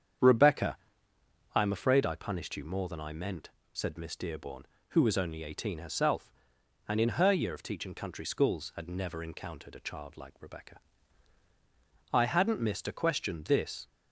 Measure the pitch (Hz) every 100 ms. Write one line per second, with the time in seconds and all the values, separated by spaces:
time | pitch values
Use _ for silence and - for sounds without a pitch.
0 | _ _ 127 120 147 - 90 - _ _
1 | _ _ _ _ _ - 104 101 - 135
2 | 98 80 - 92 82 - 73 95 90 80
3 | 76 78 92 90 - _ _ - 90 78
4 | 82 - 90 78 71 65 - _ _ 170
5 | 120 98 90 80 78 78 110 80 82 -
6 | 151 117 - _ _ _ _ _ - 110
7 | 117 107 190 190 104 78 - 98 95 -
8 | 95 82 80 - 135 82 - - 85 90
9 | 90 82 82 82 90 78 - 67 - 78
10 | 71 71 67 _ - - - - _ _
11 | _ _ _ _ _ _ _ _ _ _
12 | _ 127 120 165 196 220 113 101 - -
13 | 165 151 - 85 - 135 80 - - _
14 | _